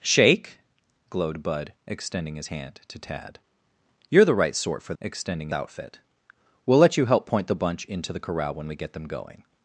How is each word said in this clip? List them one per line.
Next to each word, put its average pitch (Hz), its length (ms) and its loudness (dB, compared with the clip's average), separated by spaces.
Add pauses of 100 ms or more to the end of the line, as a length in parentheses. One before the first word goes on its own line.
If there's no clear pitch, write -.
"Shake," - 540 4 (540)
glowed 80 320 -4
Bud, 73 300 -6 (120)
extending 82 500 -10
his 76 120 -12
hand 71 420 -12
to - 100 -20
Tad. - 400 -12 (720)
"You're 180 140 8
the 175 100 6
right 87 220 2
sort - 260 -4
for - 180 -12
extending 80 540 -8
outfit. - 480 -8 (640)
We'll 127 140 6
let 170 180 6
you 139 80 2
help 117 220 2
point 101 200 0
the 104 80 0
bunch 87 300 -2
into 90 260 -8
the 82 100 -6
corral 73 340 -4
when 76 120 -10
we 78 80 -8
get 73 200 -10
them 78 100 -10
going. 57 400 -12 (200)